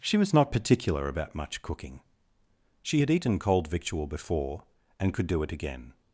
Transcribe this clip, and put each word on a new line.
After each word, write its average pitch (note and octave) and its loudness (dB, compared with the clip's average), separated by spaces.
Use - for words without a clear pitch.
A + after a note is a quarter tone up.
She - 2
was G3+ 4
not D3+ 6
particular F#2 2
about D2+ -4
much - -8
cooking. C2 -12
She D3+ 2
had C#3+ 2
eaten D3 2
cold F#2 2
victual D#2+ -4
before, D2 -4
and F#2+ 0
could F2+ -4
do E2 0
it D2 -6
again. C2 -10